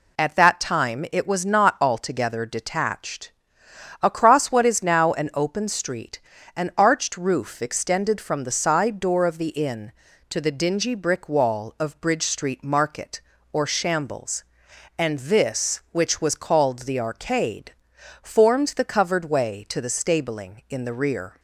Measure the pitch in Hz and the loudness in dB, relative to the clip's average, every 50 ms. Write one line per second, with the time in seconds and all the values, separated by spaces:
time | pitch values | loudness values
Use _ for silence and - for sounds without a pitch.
0 | _ _ _ - 156 147 _ - 170 175 - - - - 180 160 135 120 113 127 | _ _ _ -2 -2 0 _ 6 6 6 6 4 -4 -2 0 0 0 0 -2 -6
1 | 160 - - 139 143 170 196 185 180 196 208 214 208 190 - - 143 135 120 113 | -6 -4 -2 -4 0 0 -2 -2 0 0 2 4 4 4 4 4 0 0 0 -2
2 | - - 131 127 120 117 117 113 117 113 - 113 _ - - 160 143 113 101 _ | -4 -8 -4 -4 -4 -2 -2 -4 -6 -6 -6 -8 _ -6 -4 -2 -2 -2 -4 _
3 | - - - - - - _ _ _ _ _ _ _ - - - - - - - | -10 -14 -14 -14 -16 -20 _ _ _ _ _ _ _ -20 -20 -20 -20 -20 -6 -2
4 | - 202 - - 233 226 254 294 - - 262 247 233 240 220 - 196 175 170 165 | -2 -2 0 6 8 8 8 8 4 2 2 4 4 4 0 0 0 2 4 4
5 | 165 165 - - 156 147 - 143 147 147 - 208 214 202 - - - 139 127 113 | 4 2 2 0 -4 -4 -2 -2 -4 -2 -4 -6 -6 -6 -6 -8 -8 -8 -8 -10
6 | - - - - _ _ - - - - _ 165 180 175 - - 196 226 285 - | -10 -14 -18 -20 _ _ -20 -20 -20 -14 _ -6 -6 -2 4 6 6 6 6 4
7 | - - - 185 175 190 185 143 104 - - - 117 - - - - - 180 190 | -2 -10 -8 -4 0 0 0 0 0 -6 -8 -8 -8 -6 -4 -6 -2 0 0 0
8 | 208 214 214 196 - - 165 143 131 127 - - - 165 156 165 202 240 220 190 | 2 0 -2 -2 -2 -6 -4 -4 -4 -6 -4 -2 2 2 2 4 2 0 -2 -2
9 | - 185 180 180 180 175 165 165 165 160 - 143 151 139 120 110 104 107 _ _ | 0 0 2 2 2 0 0 -2 -6 -6 -2 -4 -4 -4 -4 -8 -10 -14 _ _
10 | _ _ _ _ _ _ - 180 147 151 143 135 165 175 190 208 202 247 247 202 | _ _ _ _ _ _ -8 -2 -2 -2 -2 0 -2 -2 0 -2 -2 -4 -6 -2
11 | 170 170 180 180 - - 147 147 131 113 110 107 107 113 - _ 156 147 - _ | 0 -2 -2 -2 -2 -2 2 2 2 2 0 -2 -6 -12 -6 _ -6 -6 -6 _
12 | - 165 165 160 - - - - - 139 131 _ - 139 143 147 151 147 - - | -2 -2 -2 0 -2 -6 -4 -4 -4 -4 -4 _ -4 0 2 2 2 0 -4 -14
13 | - _ - - _ _ _ _ _ _ - 151 147 143 - - - 175 165 156 | -14 _ -14 -18 _ _ _ _ _ _ -2 -2 -2 -2 -2 -2 -2 0 -2 -2
14 | 143 110 101 - - - - - _ _ _ _ _ _ - - - - _ - | -2 -6 -10 -12 -8 -8 -10 -10 _ _ _ _ _ _ -20 -20 -20 -14 _ -2
15 | 170 160 151 139 123 147 208 214 147 113 107 - - - - - _ _ - 170 | -2 -2 -2 -4 -2 2 2 2 2 2 0 -4 -4 -4 -6 -8 _ _ 0 0
16 | 165 - - - 160 151 - - - - 175 156 143 135 127 123 123 131 135 127 | 0 0 0 0 0 -2 -2 -2 -2 2 4 4 4 2 0 -4 -6 -4 -4 -2
17 | 113 113 110 _ - - 254 247 180 117 98 95 - - _ _ _ _ _ _ | -4 -4 -8 _ -6 -4 -2 -2 -2 -2 -4 -10 -16 -20 _ _ _ _ _ _
18 | - - - - _ - - 226 220 226 240 269 294 285 - - 254 - - 220 | -20 -20 -20 -20 _ -2 4 6 6 6 6 2 0 -2 -2 -4 -4 0 2 0
19 | 190 170 185 185 170 147 151 139 123 110 101 101 104 _ - 156 120 123 - - | 2 2 0 -2 0 0 0 0 0 0 -4 -10 -12 _ -8 -6 -4 -4 -6 -4
20 | - 185 170 160 135 123 113 107 101 92 101 110 _ _ 139 131 123 120 120 120 | 0 0 0 0 0 -4 -8 -10 -12 -14 -18 -20 _ _ -8 -6 -6 -6 -4 -2
21 | 143 143 127 95 92 92 - _ | -2 -2 -2 -4 -6 -10 -14 _